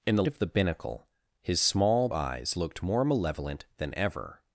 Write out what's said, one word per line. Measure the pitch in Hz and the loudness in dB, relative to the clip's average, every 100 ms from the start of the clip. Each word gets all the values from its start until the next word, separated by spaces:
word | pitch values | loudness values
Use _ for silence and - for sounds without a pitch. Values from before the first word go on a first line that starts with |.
In | - | 2
the | 107 120 | 2 2
of | - | 0
the | 92 | 0
binnacle | 104 92 80 57 58 _ _ _ _ | 2 2 0 -8 -10 _ _ _ _
his | - 90 | -2 0
small | - 98 101 117 123 | 2 4 4 4 2
eyes | 80 69 64 62 87 | 0 -2 -4 -6 -2
looked | 82 - | -4 -2
more | 90 113 | -2 0
malevolent | 143 135 80 76 71 71 - _ | 2 2 0 -2 -6 -6 -12 _
than | 76 71 | -6 -2
ever. | 98 - 50 - _ | -2 -4 -12 -16 _